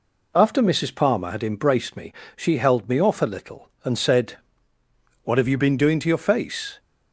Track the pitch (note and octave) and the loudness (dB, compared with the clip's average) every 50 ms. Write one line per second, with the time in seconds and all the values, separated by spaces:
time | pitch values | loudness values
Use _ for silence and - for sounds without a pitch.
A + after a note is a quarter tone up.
0 | _ _ _ _ _ _ _ E3 G#3 A3 - C#4+ A#3+ F#3 D#3+ - D3+ C3 - - | _ _ _ _ _ _ _ 4 4 4 4 2 2 2 2 0 -4 -6 -2 0
1 | D3+ C3+ A#2+ G2 F2 F2 F#2 A2 A2+ A2 G#2 G2+ - D3 C3+ A#2 - - _ - | 2 2 2 0 -2 -6 -6 -6 -6 -6 -6 0 0 2 2 2 -2 -6 _ -14
2 | - - _ - - - - - - F3 D#3+ A#2+ C3+ C3+ B2+ A#2 G2 G#2 B2 C#3 | -16 -16 _ -20 -20 -20 -18 -6 -2 -2 -2 2 2 2 2 2 0 -2 0 2
3 | F#3 G#3+ - - D#3 A2+ G2 F2+ _ - - - - _ _ _ _ - A#2+ - | 2 0 0 0 -4 -4 -4 -10 _ -16 -20 -20 -20 _ _ _ _ -4 -4 0
4 | - - C3 B2 A#2 - - - _ _ _ _ _ _ _ _ _ _ _ _ | 2 2 2 2 2 -2 -12 -20 _ _ _ _ _ _ _ _ _ _ _ _
5 | _ _ _ _ _ - A#2 B2+ B2 B2+ C3+ B2+ C#3+ C#3 C#3+ B2+ C#3+ D3+ D#3+ D#3 | _ _ _ _ _ 0 0 2 2 2 0 2 2 0 2 2 2 2 2 0
6 | - E3 E3 - - - G#3+ A#3+ - - - - - - - - _ _ _ _ | 0 -2 -2 0 0 0 0 0 -2 -6 -10 -10 -12 -12 -14 -18 _ _ _ _
7 | _ _ | _ _